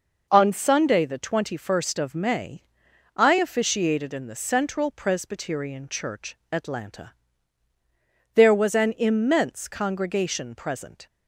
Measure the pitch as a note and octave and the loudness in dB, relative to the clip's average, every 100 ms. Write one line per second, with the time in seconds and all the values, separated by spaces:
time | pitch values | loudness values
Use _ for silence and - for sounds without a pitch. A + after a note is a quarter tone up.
0 | _ _ _ G3+ G3+ G3 - C#4 D#4 G3+ | _ _ _ 6 6 2 2 4 4 2
1 | D3 C3+ - A3 G#3 E3+ - F#3 - - | 2 -6 -4 -4 -2 -8 -2 -2 -2 -4
2 | C#3 D#3+ G#3 G3 G2+ - _ _ _ _ | -4 -4 -4 -4 -6 -16 _ _ _ _
3 | _ - B3 F#4 F4 B3 A3 G#3+ E3+ D3+ | _ 2 4 4 2 -2 -2 0 0 0
4 | C#3 C#3 B2 G#2+ - B3 C#4+ - D4 - | -4 -10 -10 -10 -2 0 0 -2 -4 -2
5 | G3+ F#3 - G3+ - D3+ C#3+ C3+ C#3 - | -2 -2 -4 -12 -6 -6 -6 -10 -12 -8
6 | C#3 G#2+ - - _ E3 - B2+ G2+ - | -8 -10 -14 -18 _ -8 -6 -8 -10 -16
7 | D#2+ _ _ _ _ _ _ _ _ _ | -20 _ _ _ _ _ _ _ _ _
8 | _ _ _ - A3+ G#3 G#3 A3 A3 - | _ _ _ 6 8 6 2 2 0 0
9 | A3+ A3 A#3 D#4+ D3 - - - G3+ F#3+ | 0 2 2 2 0 -6 -16 -6 -4 -2
10 | F#3 G3+ F3+ - B2 A#2 D#3+ C3 C2 - | -2 -2 -2 -4 -8 -8 -8 -8 -10 -20
11 | - _ | -20 _